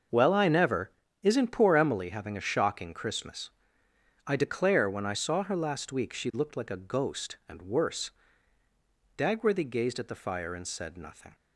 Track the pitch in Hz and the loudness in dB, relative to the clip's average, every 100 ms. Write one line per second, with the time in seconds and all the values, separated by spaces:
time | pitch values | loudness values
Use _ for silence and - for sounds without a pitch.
0 | _ 120 139 202 196 156 175 87 - _ | _ 4 6 6 4 6 4 2 -4 _
1 | _ _ 196 254 240 - 196 151 156 104 | _ _ 2 4 2 4 6 6 4 2
2 | 87 107 101 101 - 131 104 - 85 82 | -4 -6 -6 -6 -2 2 2 0 -12 -8
3 | 113 - - - - _ _ _ _ _ | -6 -6 -10 -14 -16 _ _ _ _ _
4 | _ _ - 139 143 - 190 185 101 101 | _ _ -4 -2 -2 0 2 4 2 0
5 | 101 104 - 170 196 185 156 143 - 135 | -4 -4 -2 -2 -2 -2 -2 -6 -4 -4
6 | 113 - 123 113 151 - 113 95 95 127 | -4 -4 -6 -4 -4 -4 -8 -8 -4 -2
7 | 123 - - - - 82 90 127 165 - | -2 -6 -10 -14 -16 -16 -2 0 0 -2
8 | - _ _ _ _ _ _ _ _ _ | -10 _ _ _ _ _ _ _ _ _
9 | _ - 151 220 226 190 139 117 123 120 | _ -4 -2 0 0 0 -2 -2 -2 -4
10 | 117 - - 90 85 87 90 - 82 87 | -10 -8 -6 -6 -6 -8 -10 -10 -10 -12
11 | 78 - - _ _ | -16 -18 -20 _ _